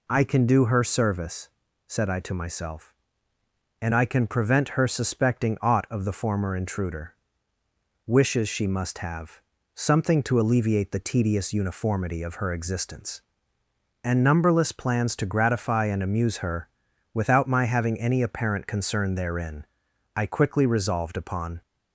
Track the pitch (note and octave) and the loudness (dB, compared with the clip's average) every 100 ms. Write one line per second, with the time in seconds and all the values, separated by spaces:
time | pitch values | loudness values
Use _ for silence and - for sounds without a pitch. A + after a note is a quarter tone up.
0 | - B2+ C3+ C3+ A#2+ C3+ A#2 B2+ A#2+ - | 0 0 2 4 4 4 4 2 2 0
1 | A2 F2 E2+ - - _ _ _ _ - | 0 0 -6 -10 -14 _ _ _ _ -4
2 | G2+ F#2 - F#2 E2+ - E2 D#2 - _ | -2 -2 -4 -6 -6 -6 -8 -10 -16 _
3 | _ _ _ _ _ _ _ _ A2+ A#2 | _ _ _ _ _ _ _ _ 0 2
4 | B2 C3+ A2+ B2 A2 C3+ C#3 - B2+ - | 2 0 0 -2 2 2 2 0 0 0
5 | A#2 - C3 - A#2 G#2+ A#2 A2+ - A2 | -4 0 0 0 -2 0 2 0 0 -4
6 | G2 - A2+ G2+ G2 F#2 F#2 - F#2 D#2+ | -4 -4 -2 -2 -2 -2 -4 -4 -4 -6
7 | E2 _ _ _ _ _ _ _ _ _ | -12 _ _ _ _ _ _ _ _ _
8 | - B2 B2+ B2+ G#2+ - G2+ F#2+ F#2 - | 2 4 4 2 -2 -2 0 0 -2 -6
9 | F2 E2 D#2+ - _ _ _ - - D3+ | -8 -8 -10 -18 _ _ _ -6 2 4
10 | - D#3+ - B2 A2 A#2+ A2 G#2+ G2 G2 | 4 2 4 2 4 2 4 0 0 -4
11 | - B2+ G#2+ G#2 F#2 G#2 F#2+ - A2 G2 | -2 0 2 0 0 -2 -2 -2 -2 0
12 | F2 E2 E2+ - F#2+ E2+ E2 F#2 - D#2 | -2 -4 -6 -4 -4 -4 -4 -4 -6 -10
13 | - - _ _ _ _ _ _ _ _ | -12 -14 _ _ _ _ _ _ _ _
14 | A#2+ B2+ C3 D#3+ F3 E3 D#3 - B2+ A#2+ | 0 4 4 4 4 2 0 -4 -2 0
15 | A#2+ - G2 G#2 A2+ A#2 - A2+ G#2+ G2 | -2 -2 -2 2 2 0 -2 0 0 -2
16 | F#2+ G#2+ A#2 - F2+ E2+ - _ _ _ | 0 0 0 -2 -4 -6 -8 _ _ _
17 | _ A2+ G#2+ C3 C3 B2+ A#2+ A#2+ A2+ A2+ | _ -4 2 2 4 0 2 0 0 -2
18 | A#2 B2+ A#2+ - A2 G2+ - G#2 - G#2+ | 0 0 0 -2 -2 -2 -4 -4 -2 -2
19 | G2 F#2 F2+ E2+ E2 D2+ - _ _ _ | 0 -2 -2 -4 -6 -10 -16 _ _ _
20 | _ - G#2+ - D3 - C3 A#2 F#2+ F2 | _ -6 -4 0 0 4 2 2 0 -2
21 | E2 F#2 - F2+ E2+ E2 _ _ _ | -4 -8 -6 -6 -6 -10 _ _ _